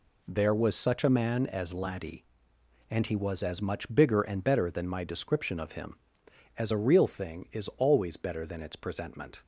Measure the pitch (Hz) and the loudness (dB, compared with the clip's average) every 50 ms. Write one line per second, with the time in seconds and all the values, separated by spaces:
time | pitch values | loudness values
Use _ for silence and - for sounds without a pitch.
0 | _ _ _ _ _ - 92 107 104 104 107 110 117 110 - - - 131 120 - | _ _ _ _ _ -6 0 2 2 4 4 4 4 4 4 4 2 2 2 2
1 | - 139 127 123 113 117 120 123 131 - - 95 90 82 90 90 95 95 92 90 | 2 4 4 4 2 0 0 0 -2 -2 -2 -4 -4 -4 -6 -6 -6 -6 -6 -6
2 | - 76 - - _ _ _ _ _ _ _ _ _ _ _ _ _ _ 110 113 | -8 -10 -10 -14 _ _ _ _ _ _ _ _ _ _ _ _ _ _ -2 -2
3 | 107 - 110 101 101 98 98 95 101 90 87 80 104 98 101 - - - 113 123 | 0 0 -2 -2 -2 -2 -2 -2 -2 -4 -4 -2 -2 -2 -2 -4 -6 0 6 6
4 | 156 131 110 104 101 - 101 95 95 131 139 123 90 87 80 87 87 90 92 92 | 6 6 6 2 2 0 -4 -2 2 2 2 2 2 0 -2 -4 -4 -4 -4 -6
5 | 90 80 85 - - - 151 151 - - 92 82 80 78 - - 78 76 - _ | -6 -4 -4 -4 0 0 -2 -2 0 -6 -4 -6 -6 -8 -8 -10 -12 -12 -14 _
6 | _ _ _ _ _ - _ - - _ _ - 113 107 110 104 104 123 165 190 | _ _ _ _ _ -20 _ -20 -20 _ _ -6 -2 -2 0 0 4 6 6 6
7 | 151 104 - - 95 82 80 87 - - - 110 101 - - - 127 143 151 120 | 6 4 0 -8 -8 -8 -8 -12 -14 -10 -8 -6 -6 -6 -2 0 4 4 4 4
8 | 95 87 82 - - 87 82 82 80 78 82 80 78 76 - - - - - - | 4 -2 -6 -6 -6 -6 -4 -6 -6 -6 -8 -8 -8 -10 -12 -8 -8 -6 -6 -6
9 | 85 - - - 73 - - - _ | -8 -10 -10 -12 -14 -12 -14 -18 _